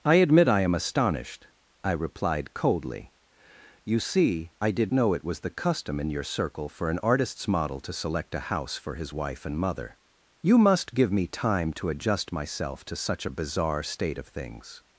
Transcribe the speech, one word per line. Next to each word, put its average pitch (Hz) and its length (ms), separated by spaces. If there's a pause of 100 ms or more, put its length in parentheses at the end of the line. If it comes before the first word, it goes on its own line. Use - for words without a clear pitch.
"I 156 120
admit 165 320
I 104 140
am 90 120
astonished," 85 720 (380)
I 95 80
replied 78 640
coldly. 67 580 (720)
"You 110 140
see, 104 500 (100)
I 107 120
did 98 200
know 120 220
it 80 100
was 85 160
the 90 100
custom - 480
in 76 120
your 73 140
circle 78 440
for 82 220
an 85 80
artist's 123 500
model 76 340
to - 120
select 80 400
a 76 140
house 78 280
for 71 200
his 73 180
wife 71 340
and 73 100
mother. 82 400 (460)
You 220 160
must 196 380
give 123 160
me 95 160
time 90 460
to 90 160
adjust 95 420
myself 73 540
to 82 100
such - 320
a 67 80
bizarre 78 480
state 80 340
of 67 100
things." 57 540 (160)